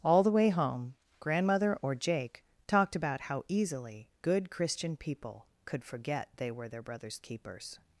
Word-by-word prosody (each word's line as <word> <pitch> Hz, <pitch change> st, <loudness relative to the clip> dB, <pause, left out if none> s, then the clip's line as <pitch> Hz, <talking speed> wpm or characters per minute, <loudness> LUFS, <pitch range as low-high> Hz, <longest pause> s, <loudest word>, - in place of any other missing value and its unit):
All 170 Hz, +4 st, +9 dB
the 220 Hz, -, +6 dB
way 220 Hz, 0 st, +7 dB
home 130 Hz, -9 st, 0 dB, 0.2 s
grandmother 195 Hz, +6 st, +3 dB
or 135 Hz, +1 st, +1 dB
Jake 130 Hz, -2 st, -1 dB, 0.2 s
talked 200 Hz, -2 st, +5 dB
about 155 Hz, -6 st, -1 dB
how 140 Hz, -1 st, -4 dB
easily 130 Hz, -, -2 dB
good 185 Hz, +2 st, +2 dB
Christian 170 Hz, -2 st, -2 dB
people 145 Hz, -1 st, -8 dB, 0.2 s
could 120 Hz, -, -6 dB
forget 135 Hz, +4 st, -5 dB
they 125 Hz, -2 st, -3 dB
were 115 Hz, 0 st, -8 dB
their 115 Hz, 0 st, -10 dB
brothers' 115 Hz, -1 st, -9 dB
keepers. 115 Hz, -3 st, -11 dB
150 Hz, 160 wpm, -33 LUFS, 125-185 Hz, 0.2 s, All